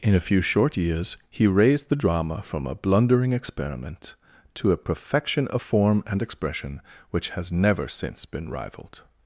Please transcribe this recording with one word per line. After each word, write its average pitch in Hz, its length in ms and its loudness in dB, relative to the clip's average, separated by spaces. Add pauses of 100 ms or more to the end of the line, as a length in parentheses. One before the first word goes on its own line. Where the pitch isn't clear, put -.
In 101 120 6
a 90 100 2
few 98 160 2
short 113 360 0
years 85 400 -2 (120)
he - 160 0
raised 107 440 4
the 147 60 2
drama 82 460 0
from 71 240 -6
a 65 80 -4
blundering 123 600 2
experiment 73 840 -6 (400)
to 104 160 2
a 85 60 4
perfection - 720 -2
of 117 120 -2
form 104 480 2
and 98 160 -2
expression 69 600 -8 (280)
which - 200 -4
has 87 220 -6
never 90 380 2
since - 380 -8
been 80 240 -10
rivaled. - 520 -12 (220)